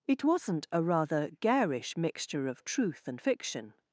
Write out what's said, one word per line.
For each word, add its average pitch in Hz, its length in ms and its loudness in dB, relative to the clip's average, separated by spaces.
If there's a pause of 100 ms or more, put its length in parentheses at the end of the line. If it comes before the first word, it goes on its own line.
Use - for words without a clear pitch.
It 269 180 2
wasn't 285 480 2
a 170 120 2
rather 160 480 2 (100)
garish 220 560 0
mixture 156 500 -4
of 127 180 -6
truth - 440 -2
and 123 120 -8
fiction. 123 580 -4 (180)